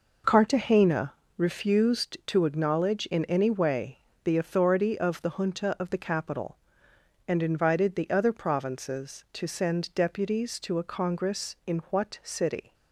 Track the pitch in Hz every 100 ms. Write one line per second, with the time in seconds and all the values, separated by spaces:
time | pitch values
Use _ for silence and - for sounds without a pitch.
0 | _ _ - - 220 262 - 214 190 135
1 | 143 _ _ - 175 - 202 202 233 240
2 | - - - 196 160 147 156 156 185 214
3 | - 170 - 180 214 202 160 127 110 -
4 | _ _ - 165 160 190 180 185 208 220
5 | 180 165 170 - 190 180 202 - 180 185
6 | - 160 156 139 98 - _ _ _ _
7 | _ _ - 170 165 160 160 165 196 180
8 | 165 185 233 220 175 143 131 131 - 135
9 | 139 - _ - 170 - 175 170 170 -
10 | 170 - 196 214 233 - - 170 170 -
11 | 180 175 190 202 - - - 165 - 190
12 | 208 - - - 170 - _ _ _